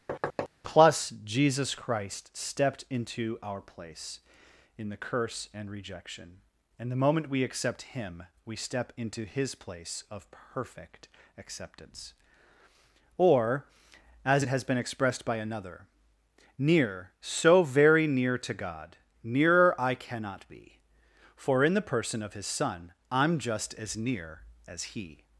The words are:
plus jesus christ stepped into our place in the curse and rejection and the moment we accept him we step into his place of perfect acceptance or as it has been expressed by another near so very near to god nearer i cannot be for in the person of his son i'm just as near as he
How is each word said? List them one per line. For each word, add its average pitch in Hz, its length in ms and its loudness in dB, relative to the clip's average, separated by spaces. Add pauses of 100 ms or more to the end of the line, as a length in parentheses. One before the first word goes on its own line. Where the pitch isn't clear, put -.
(640)
plus 156 480 6 (100)
jesus 131 520 0
christ - 600 -6
stepped - 540 -2
into 113 500 -6
our 101 220 -10
place - 580 -16 (560)
in 107 140 -8
the 101 80 -10
curse - 560 -4
and 104 160 -10
rejection 92 720 -14 (360)
and 120 120 -8
the 127 60 -4
moment 143 340 2
we 135 140 2
accept - 500 -4
him 90 300 -10 (220)
we 110 100 -8
step - 400 -6
into 117 300 -8
his 135 280 -6
place - 560 -14
of 104 220 -14
perfect - 760 -14 (300)
acceptance - 760 -16 (1000)
or 135 480 4 (640)
as 139 180 4
it 139 100 0
has 131 140 0
been 131 140 -2
expressed 127 480 -2
by 117 120 -2
another 107 500 -8 (720)
near 127 520 2 (120)
so 175 400 8
very 156 440 6
near 127 300 2
to 120 160 -8
god 85 440 -10 (260)
nearer 165 580 4
i 127 140 2
cannot 107 520 -10
be - 320 -20 (560)
for 135 300 2
in 165 80 4
the 208 80 2
person 117 400 -4
of 104 140 -10
his 101 120 -10
son 87 460 -6 (180)
i'm 143 280 2
just 117 340 -4
as 107 240 -10
near 95 460 -6 (240)
as 87 160 -12 (100)
he 85 300 -12 (160)